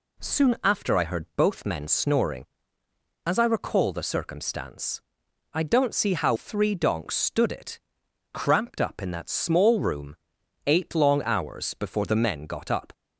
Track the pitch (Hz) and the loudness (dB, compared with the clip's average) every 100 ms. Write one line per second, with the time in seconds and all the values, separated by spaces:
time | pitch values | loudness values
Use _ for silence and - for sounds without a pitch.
0 | _ _ - - 277 233 190 202 - 98 | _ _ -6 2 2 4 0 0 0 0
1 | 82 87 82 - 160 - 107 80 76 - | 2 -2 -4 0 0 0 -4 -4 -2 -2
2 | 143 143 87 65 67 _ _ _ _ _ | 2 2 0 -4 -10 _ _ _ _ _
3 | _ _ - 185 233 220 - 202 113 82 | _ _ -2 0 2 0 0 2 2 0
4 | - 87 76 71 - - 65 50 - - | -4 -4 -4 -8 -6 -8 -10 -8 -8 -8
5 | _ _ _ _ _ 156 156 240 262 - | _ _ _ _ _ -6 2 2 2 0
6 | 208 170 147 117 - 208 214 196 135 82 | 0 2 2 0 -2 0 0 2 0 0
7 | - - - - 226 - - - _ _ | -4 -4 -2 0 0 -2 -10 -16 _ _
8 | _ _ _ - - 160 233 - 113 - | _ _ _ -6 2 2 0 -4 -4 -4
9 | 95 85 - - - 170 208 226 104 73 | -6 -6 -6 -6 0 4 4 4 0 -2
10 | 71 73 _ _ _ _ 143 165 - 160 | -8 -14 _ _ _ _ 0 0 2 2
11 | 143 143 113 104 76 52 - - 101 107 | 4 4 2 -2 -2 -8 -10 -6 -4 -2
12 | 98 107 117 76 76 76 - 110 - - | 2 2 2 -2 -6 -8 -2 -4 -4 -20
13 | _ | _